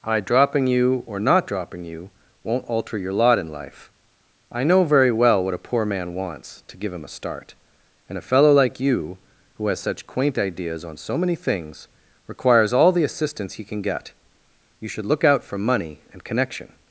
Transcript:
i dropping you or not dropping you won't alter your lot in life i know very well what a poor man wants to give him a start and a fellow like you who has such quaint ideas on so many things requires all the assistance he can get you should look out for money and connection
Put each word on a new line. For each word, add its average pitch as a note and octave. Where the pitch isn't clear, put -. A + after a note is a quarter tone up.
i A2
dropping C3
you B2+
or G2+
not C#3+
dropping F2
you E2
won't A2+
alter A2+
your F#2+
lot A#2
in D#2+
life D2
i A#2+
know F3+
very C#3
well A2+
what F#2
a F2+
poor A#2
man F#2
wants F2
to -
give G2
him E2+
a C#2+
start -
and G2
a F2+
fellow D3
like C3+
you F#2+
who G#2+
has G2
such -
quaint C3+
ideas E2+
on D#2+
so A#2+
many F3+
things E2
requires A2+
all D3
the F3
assistance C3+
he G#2+
can G#2
get F#2
you A2
should G#2+
look C#3
out C#3+
for G2
money G2+
and -
connection -